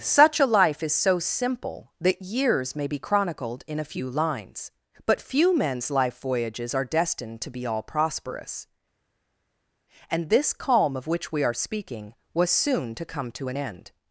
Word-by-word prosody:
Such 305 +2 +7
a 275 - +6
life 190 - +4
is 155 -1 +1
so 185 -2 +4
simple 245 +8 -3
that 185 +2 +2
years 190 - 0
may 145 -1 -2
be 145 - -4
chronicled 150 - -1
in 155 -1 -5
a 155 - -3
few 130 -2 -6
lines. 155 +4 -3 0.3
But - - +3
few 340 +7 +3
men's 135 - -1
life 130 -3 +1
voyages 120 -2 -3
are 135 0 0
destined 125 -7 -2
to - - -5
be 125 0 -6
all 110 -1 -2
prosperous; 155 +5 -3 1.4
and 165 -1 -1
this 295 - +4
calm 225 - +2
of 130 - -10
which 170 +1 -3
we 150 -2 0
are 120 - +1
speaking 120 - -5 0.2
was 175 +1 +3
soon 180 - +2
to 170 - -7
come 140 -7 -6
to 130 +2 -7
an 130 +2 -4
end. 135 -10 -7
150 Hz, 175 wpm, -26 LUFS, 125-185 Hz, 1.4 s, Such